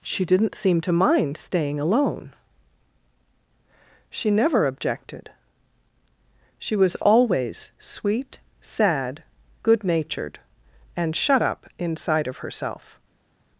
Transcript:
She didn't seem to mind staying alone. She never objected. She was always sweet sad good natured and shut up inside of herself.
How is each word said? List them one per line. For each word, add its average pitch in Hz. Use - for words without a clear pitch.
She -
didn't 185
seem 175
to 180
mind 175
staying 147
alone. 156
She -
never 220
objected. -
She -
was 185
always 208
sweet -
sad 143
good 226
natured 160
and 165
shut 262
up 120
inside 160
of 131
herself. -